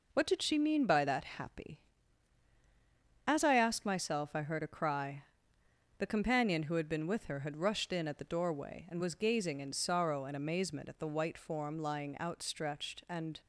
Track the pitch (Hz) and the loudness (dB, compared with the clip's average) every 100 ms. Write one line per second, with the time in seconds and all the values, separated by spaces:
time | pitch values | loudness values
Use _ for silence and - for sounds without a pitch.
0 | _ - 320 370 - 302 302 311 254 151 | _ 0 2 0 2 2 4 2 6 6
1 | 139 135 - - - - - 147 _ _ | 4 0 -4 -10 -10 -10 -14 -16 _ _
2 | _ _ _ _ _ _ _ _ _ _ | _ _ _ _ _ _ _ _ _ _
3 | _ _ - 302 311 254 226 226 214 185 | _ _ 0 4 6 6 6 2 0 -2
4 | - 147 147 156 151 156 151 - 160 143 | 0 -2 0 -4 -2 -2 -4 -2 0 0
5 | 139 143 - _ _ _ _ _ _ _ | -4 -8 -16 _ _ _ _ _ _ _
6 | 196 220 202 247 226 165 151 165 156 156 | 0 0 4 4 4 2 2 0 0 -2
7 | 160 226 - 143 147 147 190 202 - 180 | 0 -2 -2 -4 -4 0 0 0 -2 -2
8 | 156 143 - 170 175 147 98 - 170 170 | -2 -4 -4 -2 0 -2 -6 -12 -8 -4
9 | 180 156 214 233 180 139 139 135 - 180 | -4 0 0 2 0 -4 -6 -4 0 2
10 | 165 143 135 143 151 170 190 143 135 - | 2 0 -2 -4 -2 0 0 -4 -8 -6
11 | 156 151 160 - - 156 147 156 151 147 | -4 0 -2 -4 -6 -4 -4 -4 -2 -2
12 | 143 139 170 - - - 156 147 - - | -4 -4 -6 -4 -8 -4 -4 -4 -8 -10
13 | - 175 160 151 | -8 -6 -4 -8